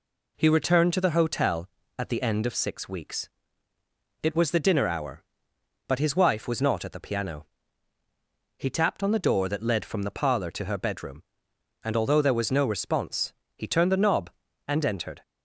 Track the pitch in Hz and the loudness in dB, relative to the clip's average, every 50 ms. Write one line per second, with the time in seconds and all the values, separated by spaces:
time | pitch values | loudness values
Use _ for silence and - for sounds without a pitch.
0 | _ _ _ _ _ _ _ _ - 156 156 156 - - 175 170 170 175 165 185 | _ _ _ _ _ _ _ _ 4 4 4 4 2 4 4 4 4 4 2 2
1 | 175 175 143 165 165 160 - - 139 101 85 85 85 _ _ _ _ _ _ - | 0 2 2 2 2 0 0 0 0 0 0 -2 -4 _ _ _ _ _ _ -8
2 | 120 - 123 113 127 117 107 104 110 120 - - - 104 - - - - 95 87 | -4 -2 -2 -2 0 0 0 0 0 -2 -2 -2 -4 -4 -6 -8 -10 -8 -8 -8
3 | 78 - - - - _ _ _ _ _ _ _ _ _ _ _ _ _ _ _ | -8 -8 -10 -10 -10 _ _ _ _ _ _ _ _ _ _ _ _ _ _ _
4 | _ _ _ _ - 160 - 165 170 - - 170 135 196 175 147 113 92 85 80 | _ _ _ _ -4 0 2 2 0 2 2 2 2 4 4 4 2 2 0 -2
5 | 76 71 67 78 _ _ _ _ _ _ _ _ _ _ _ _ _ - 131 131 | -4 -8 -10 -14 _ _ _ _ _ _ _ _ _ _ _ _ _ -4 -2 0
6 | 147 147 139 175 185 151 113 107 - - 120 113 135 143 107 87 - 92 - 92 | 0 -2 2 2 2 2 2 0 -4 -4 -2 0 2 0 0 0 -4 -8 -10 -12
7 | - - 101 101 101 90 78 73 76 _ _ _ _ _ _ _ _ _ _ _ | -8 -6 -4 -4 -4 -4 -6 -8 -12 _ _ _ _ _ _ _ _ _ _ _
8 | _ _ _ _ _ _ _ _ _ _ _ _ - 135 - - 160 175 _ - | _ _ _ _ _ _ _ _ _ _ _ _ -6 -4 0 0 0 0 _ -2
9 | 202 196 214 214 - 143 113 95 95 92 101 - 104 117 117 107 - - - 104 | 0 0 0 2 2 2 2 2 2 0 -2 -2 -2 0 0 0 -2 -4 -4 -4
10 | 101 101 - - - 139 127 110 92 85 - - 98 87 104 92 - 107 98 - | -4 -4 -4 -2 0 0 0 0 -2 -6 -6 -6 -4 -4 -4 -2 -2 -4 -4 -6
11 | - 71 67 78 _ _ _ _ _ _ _ _ _ _ _ _ _ 113 110 113 | -8 -12 -12 -14 _ _ _ _ _ _ _ _ _ _ _ _ _ -2 0 0
12 | 110 117 147 156 135 143 123 117 113 - 127 139 143 117 104 - - _ 165 139 | 2 4 2 4 4 4 2 2 0 0 2 2 2 0 -2 -4 -2 _ -2 -2
13 | 92 - - - - - _ _ _ _ _ _ 113 - - 160 175 185 190 185 | -2 -4 -4 -6 -6 -6 _ _ _ _ _ _ -8 -2 2 2 2 2 2 2
14 | 202 208 165 104 87 - _ _ _ _ _ _ _ - 143 156 147 120 101 90 | 2 2 2 0 -2 -4 _ _ _ _ _ _ _ -2 -2 0 0 0 -2 -2
15 | - 82 73 - _ _ _ _ | -6 -10 -10 -12 _ _ _ _